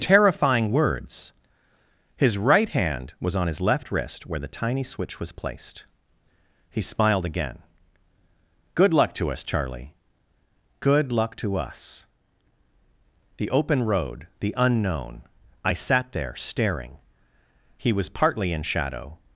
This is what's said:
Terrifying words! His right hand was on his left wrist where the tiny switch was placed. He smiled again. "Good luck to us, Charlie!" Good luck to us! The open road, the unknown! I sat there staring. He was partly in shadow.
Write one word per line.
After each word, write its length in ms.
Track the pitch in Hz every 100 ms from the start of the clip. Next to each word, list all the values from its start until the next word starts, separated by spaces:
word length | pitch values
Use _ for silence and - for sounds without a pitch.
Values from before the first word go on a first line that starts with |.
Terrifying 680 | - 196 202 - 143 123 110
words! 600 | 127 131 64 64 - - _ _ _ _ _ _ _ _ _
His 180 | 131
right 340 | 101 110 175 226
hand 440 | 131 85 65 65 -
was 140 | 87
on 100 | 92
his 160 | 85 76
left 300 | 95 139 -
wrist 340 | 87 58 -
where 140 | - 80
the 180 | 71 -
tiny 240 | 117 131
switch 380 | 127 - 92 -
was 120 | 85
placed. 540 | - 71 58 - - - _ _ _ _ _ _ _ _
He 100 | -
smiled 420 | - - 107 98
again. 360 | 85 80 69 53 _ _ _ _ _ _ _ _ _ _ _
"Good 220 | - 190
luck 180 | 160 117
to 140 | - 78
us, 140 | 65
Charlie!" 500 | - 82 65 62 65 _ _ _ _ _ _ _ _ _
Good 320 | 139 143 139
luck 240 | 117 113
to 200 | - 107
us! 520 | 95 60 - - - - _ _ _ _ _ _ _ _ _ _ _ _ -
The 140 | 113
open 320 | 135 156 139
road, 420 | 113 98 69 58 - _
the 160 | 101 -
unknown! 640 | 127 117 101 78 58 57 - _ - _
I 120 | 92
sat 380 | - - 127 127
there 220 | 92 65
staring. 600 | - - - 107 76 62 65 _ _ _ _ _ _ _ _
He 160 | 123
was 160 | 98 92
partly 420 | - 156 110 92
in 120 | 80
shadow. 560 | 78 90 67 62 71 78 _